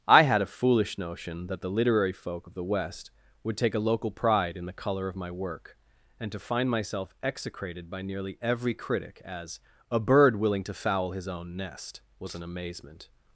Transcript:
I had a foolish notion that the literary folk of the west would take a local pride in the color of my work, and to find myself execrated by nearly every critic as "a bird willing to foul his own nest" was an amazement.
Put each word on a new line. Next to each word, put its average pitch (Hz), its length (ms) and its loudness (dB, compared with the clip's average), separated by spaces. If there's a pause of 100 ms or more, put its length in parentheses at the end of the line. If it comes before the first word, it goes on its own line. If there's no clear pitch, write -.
I 147 160 10
had 117 180 4
a 95 60 2
foolish 120 500 2
notion 85 500 -8
that 92 140 -6
the 95 80 -4
literary 104 440 2
folk 87 340 -8
of 80 80 -20
the 92 80 -6
west 92 480 -4 (320)
would 110 140 -4
take 117 180 2
a 110 40 2
local 113 300 2
pride 95 480 2
in 87 80 -6
the 87 80 -6
color 98 340 -4
of 90 80 -6
my 90 140 -6
work, 90 480 -8 (420)
and 110 120 -6
to 104 80 -8
find 127 300 0
myself 107 520 -2
execrated 90 680 -8
by 92 120 -6
nearly 95 400 -6
every 120 320 0
critic 90 500 -4
as 87 360 -10 (320)
"a 120 80 2
bird 127 380 8
willing 101 260 2
to 101 100 -6
foul 95 380 -2
his 92 160 -6
own 87 280 -8
nest" - 460 -10 (160)
was 92 160 -10
an 87 80 -8
amazement. 87 680 -10 (260)